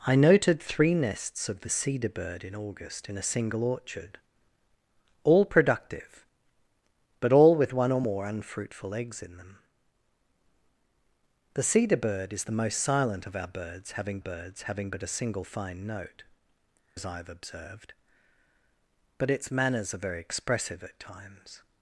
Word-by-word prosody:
I 130 - +4
noted 170 +3 +7
three 165 0 +2
nests 130 - -3
of - - -7
the - - -13
cedar 135 -5 -1
bird 90 -1 -9
in 95 +3 -12
August 105 -2 -10
in 100 -1 -9
a 95 - -1
single 115 -2 -2
orchard, 125 +1 -6 1.1
all 175 +7 +8
productive, 150 - +1 0.9
but 120 0 0
all 150 +4 +11
with 140 -6 +2
one 130 0 +1
or 130 0 +2
more 100 -5 -3
unfruitful 105 -1 -9
eggs 115 0 -7
in 90 0 -15
them. 90 +2 -21 2.0
The - - -2
cedar 220 -1 +4
bird 95 -3 -4
is 100 -3 -4
the 110 - -8
most 110 -1 -1
silent 130 -9 0
of 100 - -12
our 90 -1 -6
birds 90 +1 -11
having 100 -1 -7
birds 95 0 -11
having 100 -1 -7
but 95 - -8
a - - -8
single 105 -7 -4
fine 95 -1 -9
note, 105 -5 -10 0.7
as - - -11
I 90 -2 -8
have 90 +1 -14
observed, 85 +1 -15 1.3
but 135 +1 -1
its 140 -1 -2
manners 130 -7 0
are 95 - -11
very 85 -2 -5
expressive 85 - -3
at - - -16
times. 100 +1 -18
105 Hz, 155 wpm, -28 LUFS, 95-130 Hz, 2.0 s, all